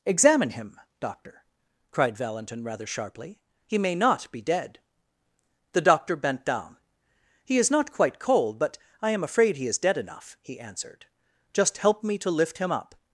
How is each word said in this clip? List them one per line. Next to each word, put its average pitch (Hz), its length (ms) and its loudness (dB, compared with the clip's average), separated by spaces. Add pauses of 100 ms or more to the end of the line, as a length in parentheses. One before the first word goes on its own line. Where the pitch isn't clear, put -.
"Examine 202 460 4
him, 107 280 -12 (200)
doctor," - 440 -10 (480)
cried 123 240 0
Valentin 113 480 -8
rather 110 220 -8
sharply. 117 520 -10 (300)
"He 214 100 -2
may 185 180 0
not 214 360 0
be 117 100 -12
dead." 160 380 -2 (920)
The 180 80 2
doctor 160 340 4
bent 139 300 -4
down. 117 320 -4 (680)
"He 254 140 0
is 233 120 2
not 294 220 0
quite 156 280 0
cold, 123 400 2
but - 180 -2 (240)
I 220 100 -2
am 202 120 -2
afraid 208 320 2
he 131 120 -6
is 107 100 -2
dead 185 200 0
enough," - 440 -12
he - 180 -14
answered. - 460 -14 (480)
"Just - 240 2
help 214 260 2
me 208 160 -4
to 185 120 -2
lift 165 280 0
him 180 120 -2
up." 117 240 -6 (180)